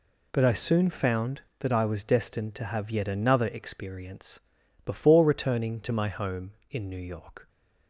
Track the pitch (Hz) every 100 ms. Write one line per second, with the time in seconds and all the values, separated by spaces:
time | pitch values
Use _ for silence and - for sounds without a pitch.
0 | _ _ _ - 127 110 - 170 180 -
1 | 127 113 117 135 _ _ 131 113 110 107
2 | - 120 - - 110 104 101 110 107 110
3 | 98 98 113 131 110 - - - 95 95
4 | 92 101 - - _ _ _ _ - 104
5 | 151 160 156 143 135 120 113 113 - 113
6 | 104 - 98 92 92 - _ 127 98 92
7 | 87 82 - - - _ _ _